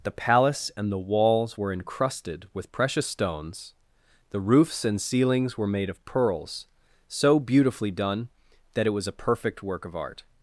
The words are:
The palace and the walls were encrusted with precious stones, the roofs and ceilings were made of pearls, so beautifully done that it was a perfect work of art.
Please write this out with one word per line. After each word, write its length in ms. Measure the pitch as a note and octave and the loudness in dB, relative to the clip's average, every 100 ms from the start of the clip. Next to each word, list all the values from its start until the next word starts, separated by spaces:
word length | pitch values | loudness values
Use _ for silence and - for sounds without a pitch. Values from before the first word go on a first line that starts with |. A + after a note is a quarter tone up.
The 80 | G#2 | -8
palace 600 | - - A#2+ C3+ C#3+ - | -6 4 6 4 0 -8
and 160 | - G#2 | -6 -4
the 60 | G2 | -4
walls 640 | F#2+ G#2 A2 A2+ A2+ - | 0 2 4 4 0 -4
were 160 | G2+ | -4
encrusted 720 | F#2 - - C3 - - D#2+ - | -4 -8 -4 -4 -4 -10 -10 -10
with 180 | G2 - | -12 -10
precious 340 | - C3 - | -4 -2 -2
stones, 680 | - - G2 D#2 D#2 - - _ _ _ _ _ _ | -6 -4 -4 -4 -10 -12 -18 _ _ _ _ _ _
the 80 | G#2 | -4
roofs 460 | G2 C3+ D#3+ - | 4 6 6 0
and 160 | A#2 G2+ | -2 -2
ceilings 560 | - B2+ B2+ B2+ B2+ A#2+ | -2 0 2 2 0 -2
were 100 | G2+ | -2
made 220 | G2+ F#2+ | -2 -4
of 160 | F2+ | -8
pearls, 640 | - C3+ A#2+ E2 D2+ - - _ _ _ _ | -4 0 2 0 -6 -14 -16 _ _ _ _
so 300 | - C#3+ D3+ | 2 4 4
beautifully 520 | A#2+ C3+ C3 - G#2 | 6 4 4 2 -4
done 380 | F#2 G2+ G2+ A#2+ _ _ _ _ | -2 -2 -2 -6 _ _ _ _
that 120 | - A2 | 0 0
it 60 | |
was 140 | G#2 F#2+ | 0 -4
a 60 | |
perfect 480 | - - A#2 A2+ - | -4 -2 0 -2 -6
work 220 | G2 F2+ | -8 -6
of 120 | F2+ | -8
art. 280 | E2 D2+ - _ _ | -8 -8 -10 _ _